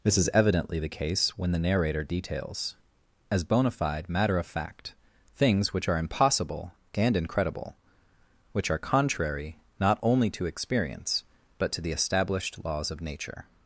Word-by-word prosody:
This 105 -1 +5
is 95 - +4
evidently 100 -6 +4
the 80 -1 -4
case 90 +7 0
when 90 -2 -1
the 85 - +1
narrator 85 -3 +1
details 90 +5 -5 0.5
as 95 -5 +1
bona 120 +9 +3
fide 75 -5 -4
matter 95 +1 +2
of 85 - -1
fact - - -8 0.4
things 100 -8 +4
which 95 0 -3
are 85 -2 +2
impossible 90 - +1 0.2
and 115 +2 +3
incredible, 85 -2 -2 0.8
which - - -1
are 80 - +1
contrary 80 - 0 0.2
not 100 +2 +4
only 115 -1 +4
to - - -5
experience, - - -1 0.4
but - - 0
to - - -2
the - - -4
established 95 0 0
laws 75 -2 -3
of 80 - -9
nature. 75 -3 -8
90 Hz, 155 wpm, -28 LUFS, 80-105 Hz, 0.8 s, This